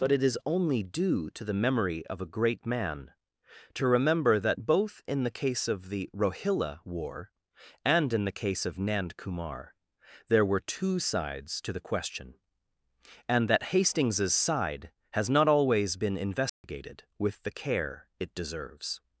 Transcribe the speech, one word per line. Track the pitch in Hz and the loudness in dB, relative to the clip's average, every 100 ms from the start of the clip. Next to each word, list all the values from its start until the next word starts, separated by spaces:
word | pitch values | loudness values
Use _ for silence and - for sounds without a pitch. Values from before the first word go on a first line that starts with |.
But | 131 | 2
it | 139 | 4
is | 131 120 - | 2 0 -2
only | 180 170 127 | 0 2 0
due | 92 156 190 117 80 | -2 -2 0 0 -2
to | - | -6
the | 107 98 | -4 0
memory | 120 127 95 82 - | 2 2 0 -2 -6
of | 90 | -8
a | 87 | -6
great | 104 117 117 | 2 2 2
man | 117 123 92 73 67 _ _ _ _ - - | -4 -2 -2 -4 -10 _ _ _ _ -20 -16
to | - | -2
remember | 131 123 143 165 127 107 | 4 4 4 4 4 4
that | 104 - | 2 0
both | 110 165 214 - - | 2 2 2 -6 -4
in | 143 | -2
the | 123 - | -2 0
case | 139 123 - | -2 -2 -2
of | 101 92 | -4 -2
the | 98 92 | -6 -4
Rohilla | 101 101 90 202 190 78 76 | 0 -2 0 -2 -2 -2 -6
war | - 87 76 71 90 _ _ _ - _ | -8 -6 -6 -8 -14 _ _ _ -20 _
and | - 165 143 | 0 2 2
in | 110 | 2
the | 101 | 0
case | - 104 95 | -2 -4 -2
of | 92 82 | -4 -2
Nand | 98 104 90 | -2 -2 -4
Kumar | - 98 87 82 64 67 _ _ _ - - _ | -8 -6 -6 -6 -8 -12 _ _ _ -20 -20 _
there | 113 | 4
were | 101 98 - | 4 2 -2
two | - 190 185 | -6 -2 -2
sides | - 98 76 69 71 - | -2 -2 -4 -6 -10 -8
to | - | -6
the | 87 | -8
question, | - 98 - - 65 - _ _ _ _ _ _ - - - | -4 -4 -4 -10 -14 -18 _ _ _ _ _ _ -20 -14 0
and | 123 110 | 2 4
that | 107 - 185 | 2 2 2
Hastings's | 190 - 127 101 95 | 2 2 2 2 2
side | - - 151 85 71 76 _ _ | 2 0 0 -2 -4 -12 _ _
has | 107 110 | -2 2
not | 143 151 | 4 6
always | 147 135 110 101 95 | 6 6 4 2 0
been | 104 95 | -2 0
investigated | 98 95 135 _ - 71 - - _ _ | -2 -2 -4 _ -12 -10 -10 -16 _ _
with | 101 - | -2 0
the | 104 | -8
care | - 147 107 73 67 - _ | -6 -2 -2 -2 -6 -18 _
it | 90 | -8
deserves. | - 78 80 67 71 - - _ _ | -6 -6 -6 -10 -12 -10 -10 _ _